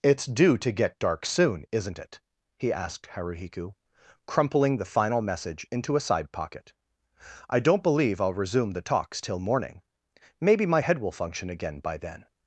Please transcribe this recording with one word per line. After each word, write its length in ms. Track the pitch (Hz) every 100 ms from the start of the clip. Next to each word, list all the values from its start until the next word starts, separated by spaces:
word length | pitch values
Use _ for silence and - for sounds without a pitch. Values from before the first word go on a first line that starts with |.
"It's 220 | 143 135
due 320 | - 117 180 127
to 140 | 123
get 260 | 101 101 _
dark 300 | 92 82 -
soon, 380 | - 175 87 -
isn't 280 | 113 98 85
it?" 200 | - - _ _ _ _
he 160 | 123
asked 360 | 95 87 - -
Haruhiku, 680 | - 87 85 90 - 87 - _ _ _ _
crumpling 520 | - - 143 147 139 127
the 80 |
final 360 | - - 107 120
message 460 | 104 87 90 78 -
into 240 | 120 123
a 40 | 143
side 320 | - 85 78
pocket. 420 | - 78 - - _ _ _ _ _ - - -
"I 100 | 127
don't 220 | 123 190
believe 360 | 175 147 131 92
I'll 140 | 95
resume 380 | 95 95 123 110
the 100 | 90
talks 400 | - 123 - -
till 200 | - 92
morning. 420 | 92 127 67 - _ _ _ _ _ _
Maybe 240 | 180 214 196
my 140 | 165
head 220 | 147 165
will 100 | 101
function 400 | - 87 - 92
again 300 | 87 80 71
by 180 | 82 78
then." 280 | 87 82 - _